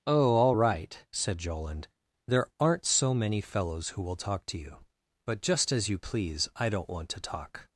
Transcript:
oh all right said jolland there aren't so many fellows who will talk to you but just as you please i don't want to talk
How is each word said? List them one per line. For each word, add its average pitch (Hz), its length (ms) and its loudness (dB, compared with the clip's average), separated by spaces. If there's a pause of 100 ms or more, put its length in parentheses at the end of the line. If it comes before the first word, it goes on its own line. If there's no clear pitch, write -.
oh 147 280 6
all 120 220 6
right 110 580 2
said 92 280 -4
jolland 78 480 -6 (400)
there 123 200 2 (120)
aren't 165 260 2
so 131 300 2
many 107 260 0
fellows 85 480 -4
who 98 140 -6
will 90 120 -4
talk 98 320 -6
to - 120 -8
you 76 260 -14 (400)
but 110 160 -4
just - 300 2
as 110 180 0
you 101 80 0
please 85 580 -4
i 120 140 -2
don't 101 200 -4
want 82 200 -8
to - 100 -10
talk - 460 -12 (120)